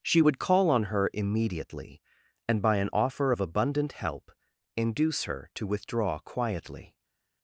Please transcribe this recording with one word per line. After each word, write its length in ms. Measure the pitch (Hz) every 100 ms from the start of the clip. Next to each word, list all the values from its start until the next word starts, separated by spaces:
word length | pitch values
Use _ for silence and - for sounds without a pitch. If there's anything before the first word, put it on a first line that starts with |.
She 200 | - 165
would 180 | 151 139
call 320 | - 185 185
on 140 | 123
her 260 | 101 104 98
immediately, 880 | 104 101 110 113 85 73 73 - - _ _ _ _ -
and 140 | 110
by 160 | 107 104
an 120 | 98
offer 400 | - 127 - 135
of 120 | 110
abundant 520 | 92 92 127 143 147
help 380 | - 87 71 - _ _ _ _ -
induce 460 | 113 113 160 151
her 260 | - 67 -
to 120 | - 101
withdraw 520 | 104 - 117 101 78
quietly. 800 | - - 117 90 - 71 71 _ _ _ _ _